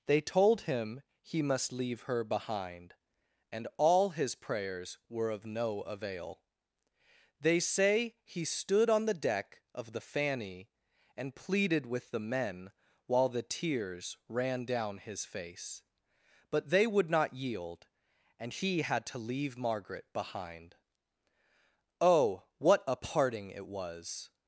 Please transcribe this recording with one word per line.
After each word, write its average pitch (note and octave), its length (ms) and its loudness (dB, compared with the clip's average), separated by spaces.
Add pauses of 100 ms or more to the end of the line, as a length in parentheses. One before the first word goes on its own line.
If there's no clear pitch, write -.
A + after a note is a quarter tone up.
They D3+ 160 4
told G3+ 400 4
him A#2+ 400 -2 (200)
he - 200 -2
must C3+ 320 0
leave B2 300 -4
her A#2+ 200 -2
behind. F#2+ 720 -6 (560)
And A2+ 160 -8 (100)
all F3+ 340 4
his C#3+ 240 -2
prayers F#2+ 640 -6 (120)
were A2+ 200 -2
of G#2+ 160 -6
no A2 360 -2
avail. F#2+ 640 -8 (960)
They E3 200 4
say G#3 640 2
he E3+ 220 -4
stood G#3+ 440 2
on A3 160 4
the G#3+ 80 0
deck B2 480 -2 (120)
of A2+ 180 -8
the A2 100 -6
Fanny A2+ 680 -4 (480)
and C3 180 -6
pleaded F#3 500 2
with A#2+ 260 -4
the A#2 80 -2
men G#2+ 520 -4 (360)
while B2+ 220 4
the A#2+ 120 -2
tears G#2+ 760 -4 (120)
ran B2+ 340 -2
down A2+ 360 -4
his G2+ 260 -10
face; - 580 -10 (640)
but D3 200 -2
they G3 180 6
would G3+ 220 2
not D#3+ 240 2
yield, G#2 540 -6 (520)
and A#2+ 140 -8
he F#3 300 0
had B2 240 0
to - 100 -8
leave B2 400 -4
Margaret A2 560 -4
behind. E2+ 640 -8 (1300)
Oh, C#3+ 420 6 (160)
what F3+ 280 6
a B2+ 100 0
parting A#2 560 0
it F#2+ 180 -10
was!" F2 640 -8 (180)